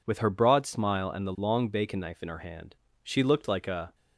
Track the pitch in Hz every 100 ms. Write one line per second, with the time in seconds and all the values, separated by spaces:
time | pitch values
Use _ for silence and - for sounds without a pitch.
0 | - 107 113 95 117 139 135 - 104 98
1 | 95 98 95 92 101 117 117 104 104 98
2 | 85 85 82 82 90 82 82 - _ _
3 | - 135 131 147 - 95 - 87 82 _
4 | _